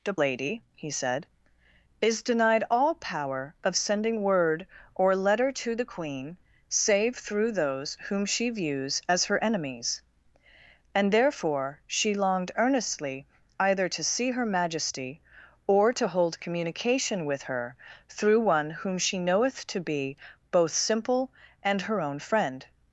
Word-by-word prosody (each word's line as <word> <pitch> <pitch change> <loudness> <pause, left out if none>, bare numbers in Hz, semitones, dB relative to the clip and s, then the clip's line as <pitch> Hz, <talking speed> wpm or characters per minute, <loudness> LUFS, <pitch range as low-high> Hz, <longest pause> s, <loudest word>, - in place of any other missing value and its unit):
"The 200 -2 -3
lady," 140 - -1
he 155 - -10
said, 130 -3 -2 0.7
"is 220 0 +2
denied 225 -3 +4
all 280 +8 +4
power 140 - -5
of 190 -1 +1
sending 210 +2 +1
word 180 -2 +2 0.3
or 190 0 +4
letter 210 +8 +2
to 235 -3 -3
the 245 +1 -2
Queen 155 - -9 0.3
save 220 +3 +3
through 210 +2 -1
those 145 -6 -2 0.2
whom 200 -1 -1
she 235 +4 +1
views 145 - -2
as 180 0 +4
her 205 - +2
enemies, 140 - -1 0.9
and 200 +1 +3
therefore 155 - +1
she 210 -1 +1
longed 185 -2 0
earnestly 190 - 0 0.3
either 195 -1 +3
to 160 - -4
see 240 +10 +2
her 250 -1 -1
Majesty, 160 -7 -2 0.5
or 205 +4 +6
to 240 -2 0
hold 175 -3 0
communication 175 - -1
with 140 -1 -3
her 125 -1 -6 0.3
through 215 +2 +4
one 155 -8 +2
whom 185 +3 -5
she 185 +2 +1
knoweth 195 +9 +1
to 200 - -4
be 145 -4 -4 0.3
both 170 -4 +4
simple 250 - +1 0.3
and 200 -1 +1
her 215 +1 -1
own 145 -1 -4
friend." 145 -8 -1
190 Hz, 140 wpm, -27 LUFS, 150-220 Hz, 0.9 s, or